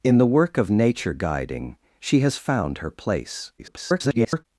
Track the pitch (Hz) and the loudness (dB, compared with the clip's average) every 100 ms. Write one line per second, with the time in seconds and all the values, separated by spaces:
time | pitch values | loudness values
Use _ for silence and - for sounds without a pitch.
0 | 123 123 123 139 170 - 95 107 117 120 | 4 4 6 4 2 0 2 2 2 0
1 | 92 69 87 71 67 64 62 - _ _ | -6 -4 -4 -4 -4 -8 -10 -14 _ _
2 | - 143 139 - - 131 76 69 80 - | 0 2 2 -2 -4 -2 -2 -4 -8 -8
3 | - 87 - - - _ - - - 180 | -4 -4 -4 -14 -16 _ -20 -18 -4 -2
4 | - 117 113 165 _ | 0 0 0 -2 _